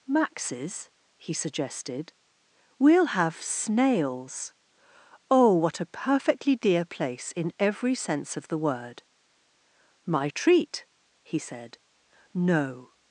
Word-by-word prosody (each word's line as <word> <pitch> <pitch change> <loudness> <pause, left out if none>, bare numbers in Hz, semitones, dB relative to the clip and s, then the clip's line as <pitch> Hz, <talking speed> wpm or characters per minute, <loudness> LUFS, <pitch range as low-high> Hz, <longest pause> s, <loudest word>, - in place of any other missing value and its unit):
"Max's?" 310 +3 -3 0.3
he - - -10
suggested, - - -6 0.7
"we'll 310 - +6
have 165 -1 +1
snails." 165 - 0 0.8
"Oh, 255 -5 +8
what 170 -2 +1
a 175 - -4
perfectly 275 - +1
dear 185 -7 +2
place 125 -6 -6
in 170 -1 -4
every 210 +6 +1
sense 160 - -4
of 155 -1 -9
the 165 - -3
word." 125 -6 -4 1.0
"My 150 -4 0
treat," 340 - +3 0.4
he 160 - -4
said. 120 -5 -13 0.6
"No." 150 -9 -1
175 Hz, 105 wpm, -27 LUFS, -, 1.0 s, Oh